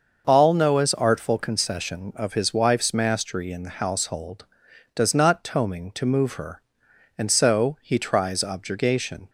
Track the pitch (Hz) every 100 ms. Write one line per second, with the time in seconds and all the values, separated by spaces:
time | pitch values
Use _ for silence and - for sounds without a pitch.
0 | _ _ - 135 156 170 156 143 143 -
1 | 113 113 - 113 - 110 - 90 - 87
2 | 98 - 104 110 95 110 117 120 - 113
3 | 113 110 - 92 90 87 90 - 98 95
4 | - 82 82 98 - _ _ - _ -
5 | 113 147 156 170 - 151 107 87 90 -
6 | 127 135 135 - 78 - _ _ _ _
7 | _ - 107 - 127 107 123 151 - 127
8 | - 107 92 92 98 92 - 98 123 127
9 | - - 90